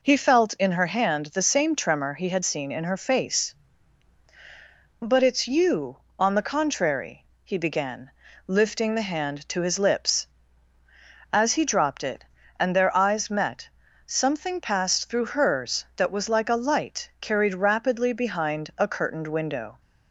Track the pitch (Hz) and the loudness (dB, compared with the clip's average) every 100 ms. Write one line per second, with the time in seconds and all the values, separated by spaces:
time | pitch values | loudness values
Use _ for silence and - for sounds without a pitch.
0 | - 277 - 247 220 - 190 175 170 208 | 4 4 6 6 4 0 0 0 0 0
1 | 208 151 151 190 180 277 311 311 - 151 | 0 0 -2 -2 0 2 0 0 0 0
2 | 139 143 180 185 185 151 139 135 165 190 | -2 -4 -2 -2 -2 -6 -6 -6 -4 -4
3 | - 262 135 - - _ _ _ _ _ | 0 0 0 -4 -4 _ _ _ _ _
4 | _ _ _ - - - - _ _ _ | _ _ _ -20 -20 -20 -20 _ _ _
5 | 226 262 254 247 - 294 359 196 131 135 | 2 4 4 2 -2 2 2 2 -4 -12
6 | _ - 190 202 - 285 302 - 165 135 | _ 0 2 2 0 -2 -2 0 0 0
7 | 82 - _ _ _ 196 160 156 135 120 | -6 -16 _ _ _ -4 -2 -2 -4 -10
8 | 131 _ - - - 190 214 - 220 226 | -16 _ -20 -20 -2 2 2 0 -2 -2
9 | 196 165 143 143 - 180 175 175 196 131 | -2 -2 -4 -6 -6 -4 -2 2 2 2
10 | - - - _ _ _ _ _ _ - | 0 -4 -6 _ _ _ _ _ _ -20
11 | - - - 202 226 - 302 202 147 - | -20 -20 -2 2 2 2 0 2 2 0
12 | 135 - - _ - - 185 185 185 185 | -8 -8 -16 _ -20 -2 2 4 4 4
13 | 196 214 - 208 151 - - _ _ _ | 2 2 -2 -2 -2 -4 -20 _ _ _
14 | - - 262 302 370 359 - 196 185 - | -8 0 0 0 -4 -6 -2 -2 0 -2
15 | - 240 226 277 254 139 120 - - - | -2 -4 -2 2 2 2 -2 -8 -8 -2
16 | 180 196 196 220 220 240 247 285 123 - | -2 -2 0 0 0 -2 0 0 -2 -12
17 | - _ - 208 208 185 202 220 254 220 | -14 _ -2 0 0 2 2 2 0 0
18 | 247 240 240 180 156 151 151 - 208 - | -2 -2 -4 -2 -2 -4 -8 -4 -4 -2
19 | 156 160 156 156 156 139 107 - _ _ | -4 -4 -6 -4 -4 -6 -8 -16 _ _
20 | _ | _